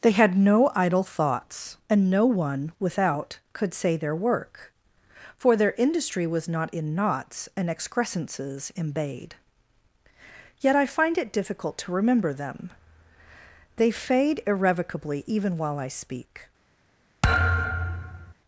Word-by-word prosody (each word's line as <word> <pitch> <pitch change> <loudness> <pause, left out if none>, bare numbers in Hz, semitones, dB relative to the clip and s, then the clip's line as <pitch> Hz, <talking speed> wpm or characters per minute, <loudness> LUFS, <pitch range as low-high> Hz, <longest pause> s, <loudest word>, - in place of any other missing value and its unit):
They 230 - +7
had 215 -3 +6
no 205 +7 +6
idle 185 +1 +3
thoughts 190 - -3
and 200 -3 +5
no 195 +4 +4
one 155 - 0
without 180 -5 -1 0.2
could 205 -6 -3
say 170 -3 0
their 155 -1 -3
work, 230 +9 -3 0.7
for 245 -2 +5
their 210 -2 +2
industry 260 - +1
was 165 0 -3
not 160 -1 -3
in 155 -3 -4
knots 205 +3 -2
and 190 -3 -2
excrescences 155 - -4
embayed. 155 -4 -6 1.3
Yet 270 -1 +4
I 285 -1 +4
find 320 +5 +1
it 235 - -5
difficult 190 -6 -4
to 180 - -6
remember 195 - +2
them. 145 +8 -10 1.0
They 230 0 +4
fade 265 +7 +1
irrevocably 175 -7 0
even 205 -5 -1
while 150 -2 -3
I 135 -2 -5
speak. 130 -1 -9
185 Hz, 125 wpm, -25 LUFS, 160-220 Hz, 1.3 s, They